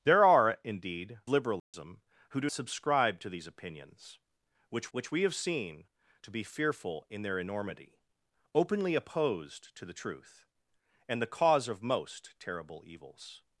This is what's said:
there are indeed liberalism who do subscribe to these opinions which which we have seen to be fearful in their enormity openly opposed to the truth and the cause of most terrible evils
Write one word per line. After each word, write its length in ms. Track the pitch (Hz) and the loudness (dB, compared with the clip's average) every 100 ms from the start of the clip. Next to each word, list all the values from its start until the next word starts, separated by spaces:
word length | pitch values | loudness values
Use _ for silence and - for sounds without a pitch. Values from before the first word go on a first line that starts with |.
there 220 | 143 190 | 8 8
are 320 | 196 156 110 - | 10 10 6 2
indeed 560 | 123 101 92 87 95 117 - | -6 -6 -6 -8 -8 -12 0
liberalism 720 | 139 120 98 _ - 78 95 _ _ _ | 0 2 -4 _ -16 -16 -18 _ _ _
who 120 | 135 | -4
do 80 | 143 | -4
subscribe 720 | - 135 - 151 143 120 92 | -6 -8 -6 0 4 4 0
to 80 | 104 | -10
these 180 | 90 80 | -10 -12
opinions 720 | - 90 78 71 _ - - _ _ _ _ _ | -14 -14 -14 -16 _ -20 -20 _ _ _ _ _
which 200 | 117 - | -6 -6
which 180 | 123 - | -10 -4
we 120 | 160 | 0
have 120 | 190 | 0
seen 500 | - - 160 90 78 82 _ _ _ | 0 -4 -4 -6 -12 -20 _ _ _
to 100 | - | -10
be 100 | 110 | -8
fearful 640 | 104 - 151 135 92 80 _ | -8 -2 -2 -2 -6 -8 _
in 140 | 104 | -8
their 160 | 104 92 | -4 -4
enormity 640 | 90 104 101 80 67 _ _ _ _ _ _ 151 | -4 -4 -6 -8 -18 _ _ _ _ _ _ 2
openly 400 | 175 208 185 156 | 2 0 2 0
opposed 800 | - 165 151 90 73 - - - | 0 0 0 0 -6 -16 -20 -16
to 100 | 87 | -14
the 80 | |
truth 520 | 87 107 69 - - _ _ _ _ _ _ - | -10 -8 -10 -14 -20 _ _ _ _ _ _ -8
and 140 | 120 | -4
the 60 | 117 | -4
cause 400 | - 170 147 120 | 2 6 6 2
of 140 | 98 | -6
most 520 | 117 120 71 - - _ | -2 -2 -4 -14 -20 _
terrible 420 | - 87 78 78 | -8 -8 -8 -16
evils 580 | - 82 67 - - - _ _ | -16 -18 -18 -18 -20 -20 _ _